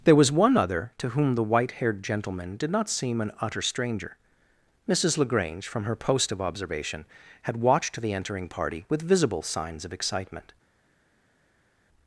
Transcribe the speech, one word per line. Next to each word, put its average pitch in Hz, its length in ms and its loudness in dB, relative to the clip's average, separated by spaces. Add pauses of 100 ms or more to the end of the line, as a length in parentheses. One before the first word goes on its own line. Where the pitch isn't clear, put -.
There 160 120 10
was 143 160 6
one 208 260 6
other 92 440 0
to 131 100 -4
whom 135 260 2
the 117 80 2
white 113 300 2
haired 107 320 -2
gentleman 95 500 -4
did 151 160 -4
not 208 180 -2
seem 120 320 -2
an 107 200 -4
utter 107 200 -4
stranger. 117 560 -4 (720)
Missus 180 300 2
LaGrange 98 500 0
from 107 180 -6
her 113 120 -2
post - 340 0
of 95 100 -6
observation 85 640 -6 (380)
had 117 140 -4
watched 123 440 2
the 110 120 -2
entering 95 340 -4
party 82 420 -6
with 156 140 0
visible 160 400 2
signs 82 420 -6
of 90 80 -10
excitement. 92 600 -6 (1500)